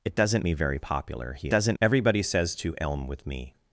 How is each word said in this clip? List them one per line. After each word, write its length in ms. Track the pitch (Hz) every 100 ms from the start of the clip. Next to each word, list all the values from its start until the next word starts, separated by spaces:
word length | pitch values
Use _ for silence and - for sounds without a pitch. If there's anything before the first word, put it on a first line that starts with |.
"It 120 | -
doesn't 300 | - 107 110
me 120 | 87
very 260 | 76 73 69
popular," 540 | - 71 - 58 60
he 160 | 69 69
doesn't. 300 | 107 107 104
"Everybody 420 | 110 131 113 104
says 320 | 101 92 85 -
to 180 | 85 -
elm 280 | 76 71 67
with 200 | 69 -
me. 280 | 65 65 _ _